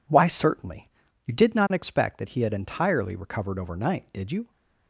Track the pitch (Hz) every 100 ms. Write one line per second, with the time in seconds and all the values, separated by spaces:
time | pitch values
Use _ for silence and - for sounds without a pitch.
0 | - 147 165 - 156 - 90 76 - _
1 | _ _ - 117 233 226 202 185 - -
2 | 107 - - 123 110 101 98 - 180 151
3 | 98 95 92 - 98 92 87 85 127 143
4 | - - 98 185 240 _ _ _